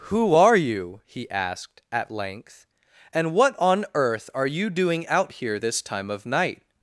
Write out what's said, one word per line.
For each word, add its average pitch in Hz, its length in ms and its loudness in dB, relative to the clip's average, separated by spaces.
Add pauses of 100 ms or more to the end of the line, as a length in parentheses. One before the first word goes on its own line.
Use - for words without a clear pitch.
"Who 214 280 2
are 196 220 8
you?" 104 500 -2
he 120 240 -12
asked, 92 600 -6
at 113 200 -6
length, 101 560 -10 (480)
"and 165 200 0
what 254 240 4
on 185 360 2
earth 120 400 -2
are 135 120 -2
you 175 240 -4
doing 170 380 -2
out 175 240 0
here 107 260 -4
this 113 260 -4
time 98 280 -8
of 104 160 -8
night?" 139 380 -4 (180)